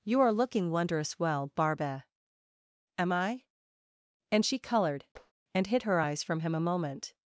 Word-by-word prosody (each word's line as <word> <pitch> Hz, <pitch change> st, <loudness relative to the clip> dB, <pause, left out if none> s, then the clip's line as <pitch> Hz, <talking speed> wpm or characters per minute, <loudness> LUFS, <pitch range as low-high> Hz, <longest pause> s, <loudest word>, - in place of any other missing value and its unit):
"You 235 Hz, +6 st, +2 dB
are 245 Hz, -3 st, +7 dB
looking 220 Hz, -6 st, +1 dB
wondrous 170 Hz, -3 st, -1 dB
well, 145 Hz, -4 st, -1 dB
Barbe!" 150 Hz, -4 st, -1 dB
"Am 180 Hz, 0 st, -8 dB
I?" 205 Hz, +9 st, -1 dB, 0.9 s
And 215 Hz, 0 st, +5 dB
she 265 Hz, +4 st, +2 dB
colored, 195 Hz, -, 0 dB, 0.5 s
and 190 Hz, 0 st, +2 dB
hid 250 Hz, +3 st, +2 dB
her 185 Hz, -6 st, +3 dB
eyes 150 Hz, -1 st, 0 dB
from 165 Hz, -1 st, -2 dB
him 165 Hz, 0 st, -1 dB
a 160 Hz, -, -1 dB
moment. 170 Hz, -5 st, -3 dB
175 Hz, 155 wpm, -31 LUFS, 155-215 Hz, 0.9 s, are